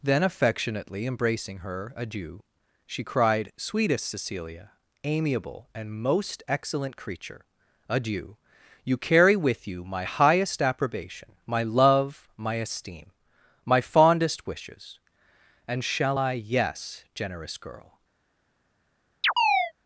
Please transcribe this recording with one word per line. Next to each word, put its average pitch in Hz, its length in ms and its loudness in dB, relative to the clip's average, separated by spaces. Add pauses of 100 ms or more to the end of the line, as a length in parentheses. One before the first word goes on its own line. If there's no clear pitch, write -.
Then 139 200 2
affectionately 113 800 -2
embracing 117 540 -4
her, 95 360 -8
"Adieu," 95 480 -8 (420)
she - 180 -10
cried, 110 540 2
"sweetest 208 520 -2
Cecilia, 87 640 -8 (320)
amiable 143 720 -2
and 107 260 -8
most 151 460 0
excellent 139 480 -4
creature, - 500 -12 (440)
adieu! 107 480 -4 (480)
you, 131 120 2
carry 175 380 6
with 147 320 0
you 90 160 -8
my 92 220 -6
highest 160 580 2
approbation, 127 720 -4 (120)
my 117 180 0
love, 135 720 4
my 110 180 -4
esteem, 104 560 -8 (540)
my 127 160 4
fondest 160 640 4
wishes! - 540 -10 (680)
and 123 140 -2
shall 139 360 0
I 131 160 0
yes, 110 720 -2 (100)
generous 90 420 -8
girl! - 420 -14 (1900)